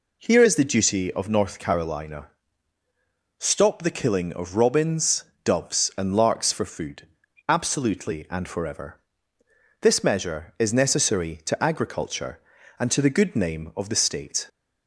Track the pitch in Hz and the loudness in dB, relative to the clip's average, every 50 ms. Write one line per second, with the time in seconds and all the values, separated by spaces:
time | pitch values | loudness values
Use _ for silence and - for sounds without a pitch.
0 | _ _ _ _ - - 226 240 240 220 175 - 135 - - 113 104 - - 95 | _ _ _ _ 0 4 6 8 8 6 6 2 2 2 2 2 2 2 0 0
1 | 92 90 - - 92 104 110 107 101 90 - - - - 90 87 82 80 78 73 | -2 -2 -4 -4 -2 2 2 2 2 2 -4 -8 -2 0 0 0 0 -4 -6 -6
2 | 78 76 76 73 69 _ _ _ _ _ _ _ _ _ _ _ _ _ _ _ | -8 -10 -12 -14 -14 _ _ _ _ _ _ _ _ _ _ _ _ _ _ _
3 | _ _ _ _ _ _ _ _ - - - - 202 208 202 - 165 170 - - | _ _ _ _ _ _ _ _ -4 -4 2 4 4 2 2 0 -4 -4 -4 -2
4 | - 123 101 92 87 87 - - 87 85 87 107 117 123 127 151 156 165 160 160 | -2 0 0 0 -2 -4 -6 -8 -10 -4 2 2 2 4 4 2 0 0 -2 -2
5 | - - - - - _ _ _ _ 113 95 85 76 - - - - - - - | -2 -2 -2 -4 -6 _ _ _ _ 0 0 0 -2 -4 -4 -2 -2 -2 -2 -4
6 | 98 95 95 107 113 113 - - - - - - 104 - - - 85 71 73 - | -2 0 2 4 4 4 2 0 -2 -4 -2 -4 -6 -8 -6 -10 -10 -10 -12 -16
7 | - _ _ _ _ _ _ _ _ - 156 170 - - - 151 131 113 92 - | -20 _ _ _ _ _ _ _ _ -2 -2 0 0 -4 -6 -2 0 -2 -2 -2
8 | - - 80 78 76 _ 85 90 90 - - 87 82 78 76 - 71 80 - _ | -4 -8 -8 -8 -8 _ -6 -6 -6 -6 -6 -6 -6 -6 -6 -10 -12 -14 -14 _
9 | _ _ _ _ _ _ _ _ _ _ _ _ _ _ _ _ - 220 220 - | _ _ _ _ _ _ _ _ _ _ _ _ _ _ _ _ 2 4 4 4
10 | - 151 107 95 - 90 80 78 80 - _ _ 117 104 113 127 139 135 - - | 2 2 2 2 0 -4 -6 -6 -8 -14 _ _ 0 2 4 4 4 4 2 0
11 | - - 113 92 85 82 80 - _ - - - - 156 160 - 123 - - - | 2 2 2 0 0 -4 -6 -10 _ -6 -2 0 0 -2 0 -2 -4 -4 -4 -6
12 | 69 - - - - - - _ _ _ _ _ - - _ _ 123 123 - - | -6 -6 -8 -8 -8 -10 -10 _ _ _ _ _ -20 -20 _ _ -2 0 0 2
13 | 139 139 135 196 208 180 - 113 92 82 80 78 80 - - - 101 104 113 - | 2 2 4 2 0 2 2 0 0 0 -2 -6 -10 -10 -8 -8 -6 -2 -2 0
14 | - - - 71 - - - - - - _ _ _ _ _ _ _ | 0 -2 -2 -6 -10 -6 -6 -8 -8 -8 _ _ _ _ _ _ _